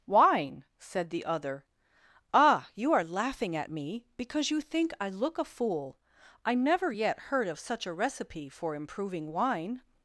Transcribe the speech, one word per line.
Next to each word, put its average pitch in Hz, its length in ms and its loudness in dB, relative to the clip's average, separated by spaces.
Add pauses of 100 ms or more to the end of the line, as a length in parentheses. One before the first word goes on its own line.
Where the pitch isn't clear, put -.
"Wine!" 196 580 4 (120)
said - 320 -6
the 165 160 -4
other. 143 400 -4 (680)
"Ah! 254 400 6
you 262 200 2
are 220 100 4
laughing 190 500 -2
at 156 160 -2
me, 160 380 -6 (100)
because 277 360 -2
you 302 100 0
think 330 380 0
I 196 100 -4
look 240 300 -4
a 302 60 -2
fool! 156 520 -4 (480)
I 233 80 2
never 302 380 2
yet 208 420 -2
heard 247 160 0
of 156 100 -4
such - 280 -8
a 175 80 -6
recipe 175 560 -6
for 156 260 -6
improving 156 560 -8
wine." 220 480 -2 (240)